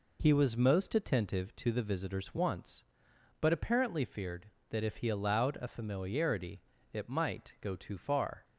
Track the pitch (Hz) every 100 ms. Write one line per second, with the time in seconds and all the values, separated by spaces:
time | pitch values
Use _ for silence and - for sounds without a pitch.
0 | _ - 156 143 139 113 123 165 - 226
1 | - 127 101 95 95 - 120 113 107 95
2 | 92 95 - 156 175 90 - - _ _
3 | _ _ _ _ 156 160 - 240 254 165
4 | 120 - 90 87 - _ _ 110 107 -
5 | 117 104 104 107 131 143 127 - 107 98
6 | 95 120 160 101 87 90 _ _ _ -
7 | - 139 151 98 - - 104 92 - 95
8 | - 143 107 - _